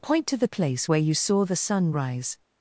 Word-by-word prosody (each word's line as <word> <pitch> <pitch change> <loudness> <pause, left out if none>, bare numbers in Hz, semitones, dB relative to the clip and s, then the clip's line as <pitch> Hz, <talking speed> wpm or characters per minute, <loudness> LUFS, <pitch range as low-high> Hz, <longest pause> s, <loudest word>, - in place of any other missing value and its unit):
Point 310 +1 0
to 270 - 0
the 245 - +1
place 165 - -2
where 160 -2 +3
you 155 0 +1
saw 200 +5 +3
the 190 -2 -2
sun 180 -1 +1
rise. 130 -4 -4
170 Hz, 230 wpm, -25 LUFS, 150-205 Hz, -, where